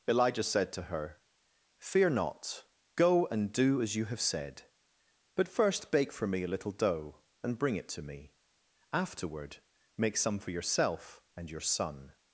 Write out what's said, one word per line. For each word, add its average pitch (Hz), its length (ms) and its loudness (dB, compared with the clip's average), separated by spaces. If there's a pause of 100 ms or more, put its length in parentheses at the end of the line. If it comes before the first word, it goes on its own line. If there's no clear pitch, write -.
Elijah 120 360 4
said 98 300 2
to 92 100 -6
her, 78 380 -6 (560)
"Fear 190 340 4
not; - 540 -2 (300)
go 175 320 6
and 104 240 -2
do 131 300 4
as 107 140 -2
you 110 100 0
have 110 160 -6
said, 71 420 -4 (720)
but 185 120 2
first - 440 0
bake 143 200 4
for - 160 -2
me 92 160 0
a 87 40 -2
little 95 240 -4
dough 82 520 0 (200)
and 120 160 -4
bring 135 160 0
it - 140 -8
to - 120 -8
me. 71 340 -12 (580)
Afterward 78 640 -6 (400)
make 110 200 0
some 104 220 -2
for 98 140 -8
yourself 87 680 -2 (140)
and 85 140 -10
your 80 100 -8
son. 71 540 -4 (200)